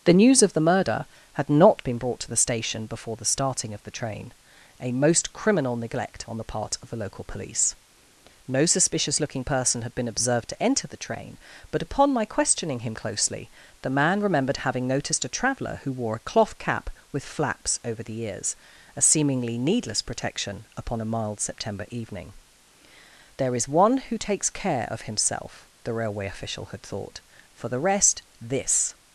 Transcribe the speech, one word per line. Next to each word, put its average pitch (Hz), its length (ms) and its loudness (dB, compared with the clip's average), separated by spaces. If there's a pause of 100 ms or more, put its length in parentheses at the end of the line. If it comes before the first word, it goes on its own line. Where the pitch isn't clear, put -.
The 175 100 8
news 240 280 8
of 196 120 4
the 156 80 2
murder 160 440 2 (280)
had 143 140 -4
not 165 360 8
been 120 160 -4
brought 123 220 -4
to - 80 -10
the 117 60 -8
station 113 520 -2
before 113 280 -8
the 107 100 -14
starting 123 500 -2
of - 80 -16
the 101 80 -16
train: 107 420 -8 (480)
a 127 100 -4
most 147 400 4
criminal 143 440 0
neglect 117 520 -6
on 113 100 -8
the 110 120 -8
part 107 320 -4
of - 80 -18
the 120 80 -6
local 104 260 -8
police. - 520 -2 (720)
No 131 180 4
suspicious 160 540 0
looking 139 240 -2
person 127 400 0
had 123 100 -8
been 123 140 -4
observed 117 420 0
to - 140 -6
enter 247 240 0
the - 100 -14
train; - 400 -10 (320)
but 156 140 -2
upon 277 320 4
my 220 100 2
questioning 175 540 0
him 113 160 -6
closely, - 580 -4 (300)
the - 80 -4
man 151 320 2
remembered 143 380 2
having 127 280 -2
noticed - 380 0
a - 100 -6
traveller 123 480 -2
who 139 80 -4
wore 120 240 -2
a - 100 -10
cloth - 340 2
cap - 300 -2 (220)
with 143 140 -4
flaps - 580 -4
over 117 180 -6
the 113 200 -8
ears 104 340 -6 (400)
a 139 60 -4
seemingly 127 580 4
needless 135 420 0
protection - 640 -6 (120)
upon 113 240 -6
a 110 100 -4
mild 107 300 -4
September 104 480 -6
evening. 107 460 -10 (1040)
'There 127 180 0
is 117 120 0
one 190 300 6
who 233 220 -4
takes - 320 -2
care 143 420 -2
of 113 120 -6
himself,' - 640 -4 (180)
the 120 100 -4
railway 104 320 -2
official 98 400 -10
had - 160 -14
thought. - 400 -10 (320)
For - 160 -10
the 123 100 -2
rest, 190 440 2 (180)
this - 520 -2 (200)